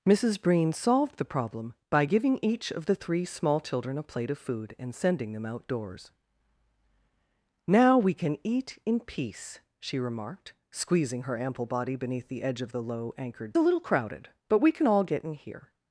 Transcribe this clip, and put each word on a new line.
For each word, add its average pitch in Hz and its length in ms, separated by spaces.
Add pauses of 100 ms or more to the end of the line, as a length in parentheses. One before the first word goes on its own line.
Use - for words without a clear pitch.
Missus 202 360
Breen 170 340
solved 269 440
the - 140
problem 113 440 (160)
by 147 140
giving 220 380
each 226 300
of 165 140
the 196 100
three 175 300
small 151 340
children 131 380
a 151 60
plate 120 260
of 131 80
food 110 400
and 123 180
sending 123 380
them 107 100
outdoors. 110 680 (1600)
"Now 254 300
we 190 160
can 151 280
eat 247 440
in 233 160
peace," - 580 (180)
she - 220
remarked, 117 540 (180)
squeezing 131 520
her 127 120
ample 123 300
body 123 320
beneath 127 320
the 127 120
edge 131 200
of 120 100
the 123 100
low, 117 360
anchored 117 380
a 339 60
little 339 180
crowded, 120 480 (220)
but 214 80
we 311 140
can 320 140
all 202 180
get 160 200
in 160 80
here." - 400 (180)